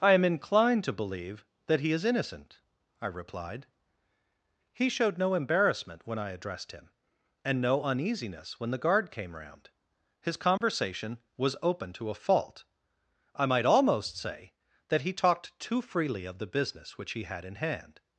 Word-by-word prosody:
"I 195 0 +9
am 185 -1 +7
inclined 210 - +4
to - - -1
believe 95 0 -7 0.2
that 155 -3 +4
he 160 +1 +1
is 160 +1 +1
innocent," 240 +1 -1 0.4
I - - -8
replied. - - -8 1.1
"He 255 +1 +2
showed 220 -7 +1
no 185 0 +3
embarrassment 155 - +1
when 115 -1 -4
I 105 -2 -4
addressed 90 0 -8
him, - - -18 0.6
and 135 -2 +1
no 130 +4 +3
uneasiness 135 - -3
when 120 0 -4
the 130 -1 -3
guard 190 +2 +3
came 90 -7 -9
round. 75 -1 -15 0.5
His 170 -1 -3
conversation 180 - 0 0.2
was 135 +1 +1
open 170 - -1
to 110 +3 -6
a 105 - -4
fault. 105 - +1 0.7
I 140 - +2
might 125 -3 +3
almost 280 - +5
say - - -8 0.3
that 155 - +2
he 185 - -2
talked 180 -2 +2
too 240 +1 -2
freely 150 - -2
of 90 0 -10
the 105 -4 -8
business 140 -2 -3
which - - -7
he 115 - -5
had 90 -1 -8
in 95 +1 -11
hand." 150 - -5
140 Hz, 170 wpm, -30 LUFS, -, 1.1 s, I